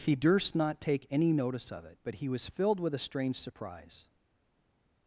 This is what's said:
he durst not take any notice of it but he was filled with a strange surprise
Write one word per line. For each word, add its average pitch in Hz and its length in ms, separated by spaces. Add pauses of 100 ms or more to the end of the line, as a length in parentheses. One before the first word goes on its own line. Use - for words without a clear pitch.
he 151 100
durst 160 400
not 156 260
take 143 300
any 160 220
notice 127 380
of 85 140
it 82 200
but 110 120
he 139 120
was 127 200
filled 196 320
with 165 140
a 135 40
strange 131 380
surprise 90 760 (960)